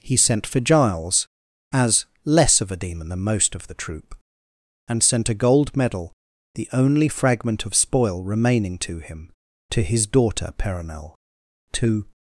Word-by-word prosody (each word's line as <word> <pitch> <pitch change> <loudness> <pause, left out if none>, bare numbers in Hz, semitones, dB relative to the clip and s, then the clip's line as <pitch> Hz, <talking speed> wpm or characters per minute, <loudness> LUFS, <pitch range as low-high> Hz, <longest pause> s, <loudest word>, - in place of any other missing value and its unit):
He 130 - -3
sent 115 -3 +4
for 135 - -2
Giles, 100 - +2 0.4
as 125 -4 +3 0.2
less 155 -2 +5
of 95 - -7
a - - -6
demon 85 -3 -11
than 90 0 -8
most 105 -2 +1
of - - -14
the - - -16
troop, 80 -1 -12 0.7
and 115 -1 0
sent 120 -2 +3
a - - -1
gold 130 +7 +2
medal, 100 -10 -3 0.4
the - - -8
only 140 +5 +2
fragment 120 -5 -2
of 100 - -11
spoil 105 -9 +2
remaining 105 -2 -1
to 85 0 -7
him, 80 +2 -17 0.4
to - - -1
his 115 -1 0
daughter 115 -3 0
Perronel. 80 -4 -10 0.6
To 105 -3 -2
110 Hz, 155 wpm, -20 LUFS, 90-125 Hz, 0.7 s, less